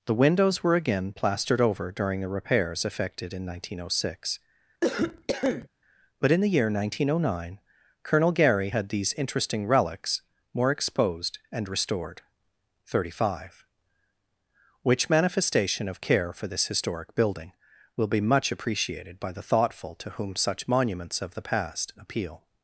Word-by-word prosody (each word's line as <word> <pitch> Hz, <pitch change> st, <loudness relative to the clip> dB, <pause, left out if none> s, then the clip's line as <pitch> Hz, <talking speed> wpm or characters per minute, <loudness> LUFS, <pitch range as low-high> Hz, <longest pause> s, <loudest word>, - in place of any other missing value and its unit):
The 115 Hz, -, +3 dB
windows 180 Hz, -, +5 dB
were 170 Hz, -1 st, +5 dB
again 100 Hz, -, 0 dB
plastered 100 Hz, +5 st, +1 dB
over 100 Hz, -6 st, +1 dB
during 95 Hz, -1 st, -2 dB
the 95 Hz, -, -4 dB
repairs 95 Hz, -2 st, 0 dB
effected 90 Hz, -, -5 dB
in 95 Hz, 0 st, -7 dB
nineteen 90 Hz, 0 st, -9 dB
oh 90 Hz, +1 st, -10 dB
six, -, -, -1 dB, 1.8 s
but 135 Hz, -, +4 dB
in 175 Hz, +4 st, +5 dB
the 205 Hz, -, +3 dB
year 145 Hz, -, +3 dB
nineteen 105 Hz, +8 st, -1 dB
oh 155 Hz, -, +2 dB
nine 90 Hz, -, -3 dB, 0.4 s
Colonel 160 Hz, +3 st, +4 dB
Gary 105 Hz, -, +4 dB
had 100 Hz, -1 st, -2 dB
these 100 Hz, -1 st, 0 dB
interesting 125 Hz, -6 st, -2 dB
relics 130 Hz, -3 st, +2 dB, 0.3 s
more -, -, +2 dB
exposed 85 Hz, +1 st, 0 dB
and 110 Hz, -5 st, -4 dB
restored, 95 Hz, -, -2 dB, 0.6 s
thirty -, -, 0 dB
five -, -, -14 dB, 1.2 s
which 125 Hz, +5 st, +3 dB
manifestation 160 Hz, -, +3 dB
of 95 Hz, -, -9 dB
care 85 Hz, 0 st, +2 dB
for -, -, -8 dB
this -, -, +1 dB
historic -, -, -3 dB
building 95 Hz, -6 st, 0 dB, 0.4 s
will 110 Hz, -, +1 dB
be 105 Hz, +1 st, +1 dB
much 135 Hz, +6 st, +3 dB
appreciated 95 Hz, -4 st, -3 dB
by 95 Hz, -3 st, -6 dB
the -, -, -11 dB
thoughtful -, -, 0 dB
to -, -, -11 dB
whom 95 Hz, -3 st, -7 dB
such 100 Hz, +4 st, 0 dB
monuments 110 Hz, -10 st, 0 dB
of -, -, -7 dB
the -, -, -8 dB
past -, -, -3 dB
appeal. -, -, -8 dB
105 Hz, 150 wpm, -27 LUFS, 95-135 Hz, 1.8 s, windows